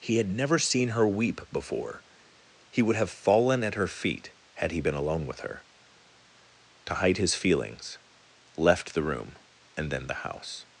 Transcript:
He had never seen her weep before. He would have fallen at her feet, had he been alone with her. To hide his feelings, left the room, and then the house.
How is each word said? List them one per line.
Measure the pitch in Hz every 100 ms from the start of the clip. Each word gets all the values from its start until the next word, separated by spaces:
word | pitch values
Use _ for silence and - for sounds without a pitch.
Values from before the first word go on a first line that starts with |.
He | - 113
had | 101
never | 107 139 160
seen | - 127 123
her | 113 107
weep | 101 113 - -
before. | - - 58 55 - - - - - - - -
He | -
would | 110
have | 107 101
fallen | - - 107 123 131
at | 107
her | 104
feet, | 90 - 95 - - - _
had | - 82
he | 82
been | 76
alone | 71 73 80 69
with | -
her. | - - - _ - - - - _ - - - - -
To | -
hide | 87 92 92
his | 92
feelings, | - 92 76 53 58 - - _ - - - - -
left | 82 87 -
the | 80
room, | 76 62 52 - - _ _ -
and | 76
then | 69 65
the | -
house. | - - - - - _